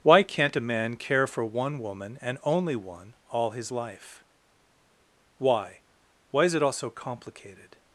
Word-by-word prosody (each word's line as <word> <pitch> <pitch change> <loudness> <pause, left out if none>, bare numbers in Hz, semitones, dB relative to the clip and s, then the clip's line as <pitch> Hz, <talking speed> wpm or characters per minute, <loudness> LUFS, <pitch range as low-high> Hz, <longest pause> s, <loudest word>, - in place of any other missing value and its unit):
Why 170 +6 +11
can't 155 -8 +1
a 145 - +1
man 115 -1 -2
care 135 +2 +2
for 120 - -3
one 125 +6 -3
woman 100 +1 -9
and 125 +1 -4
only 160 0 +1
one 95 +1 -11
all 115 -1 0
his 120 +2 -8
life? 120 -6 -9 1.1
Why - - +1 0.5
why 140 - +5
is 175 -1 +5
it 155 - +2
all 140 -1 +4
so 120 - -5
complicated?" 120 +1 -13
120 Hz, 160 wpm, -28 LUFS, 115-145 Hz, 1.1 s, Why